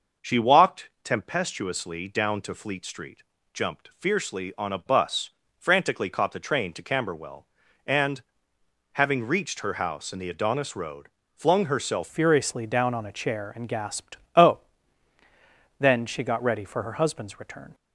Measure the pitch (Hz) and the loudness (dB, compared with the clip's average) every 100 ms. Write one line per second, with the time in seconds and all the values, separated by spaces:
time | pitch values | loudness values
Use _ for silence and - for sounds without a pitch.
0 | _ _ - 123 113 143 185 - - _ | _ _ -2 0 8 8 8 4 -20 _
1 | - 120 - 170 180 - 95 85 90 85 | -2 -2 -2 -4 -4 -6 -6 -6 -8 -8
2 | 95 110 107 104 98 92 107 92 - - | -4 -2 0 -2 -6 -10 -8 -10 -10 -12
3 | 73 - _ _ _ - 95 78 - _ | -14 -16 _ _ _ -4 -4 -6 -20 _
4 | 185 208 - 95 92 - 101 95 - 131 | -2 -2 -2 -6 -8 -6 -4 -4 2 2
5 | 78 - - _ _ _ - 190 160 127 | 4 -4 -8 _ _ _ 2 2 2 -2
6 | - - 101 - - 147 92 - - 135 | -4 0 -2 -2 -2 -2 -2 -8 -4 -2
7 | 104 80 76 71 _ _ _ _ - 143 | -2 -8 -12 -16 _ _ _ _ -2 0
8 | 143 135 _ _ _ _ _ _ _ - | 0 -4 _ _ _ _ _ _ _ 0
9 | 139 135 113 185 160 - 104 95 87 73 | 2 2 0 -2 -4 -6 -6 -2 -4 -4
10 | - 95 90 82 107 135 143 101 80 73 | -10 -8 -8 -2 0 0 -4 -8 -8 -10
11 | - _ _ _ 147 190 165 135 - 101 | -18 _ _ _ 2 4 2 -2 0 -4
12 | 82 - 160 151 - 131 110 123 123 120 | -4 0 4 4 2 -6 -2 0 0 -2
13 | 104 - 139 110 101 113 117 117 104 - | -8 -6 -6 -4 -8 -10 -6 -6 -6 -10
14 | _ - _ 165 170 - _ _ _ _ | _ -20 _ 8 8 6 _ _ _ _
15 | _ _ _ _ _ _ _ _ 139 120 | _ _ _ _ _ _ _ _ 4 4
16 | 117 - 123 117 123 107 98 123 113 107 | 0 -6 -2 0 0 -2 -4 -6 -6 0
17 | 160 - 104 - - 139 135 - _ | 0 -2 -12 -14 -16 -16 -18 -20 _